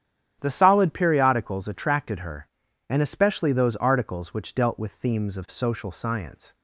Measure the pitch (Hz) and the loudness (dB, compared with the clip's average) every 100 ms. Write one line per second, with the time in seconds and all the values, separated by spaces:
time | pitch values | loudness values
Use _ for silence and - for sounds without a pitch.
0 | _ _ _ _ 143 - 190 202 185 - | _ _ _ _ -4 4 6 6 2 2
1 | 175 151 131 123 - 98 95 101 151 143 | 2 4 4 2 -2 -6 -6 -6 -2 -2
2 | - 95 87 73 - _ _ _ _ 139 | -2 -6 -6 -10 -16 _ _ _ _ 0
3 | 147 - 202 - 156 127 123 110 127 131 | 0 2 0 2 0 2 2 2 2 2
4 | 113 90 87 110 - - 120 - 107 - | 0 -8 -6 -8 -6 0 0 -2 -8 -4
5 | 127 110 104 95 90 - 120 113 101 - | -2 -2 -2 -6 -8 -4 -2 -2 -8 -6
6 | 117 117 80 - - _ | -6 -6 -8 -14 -20 _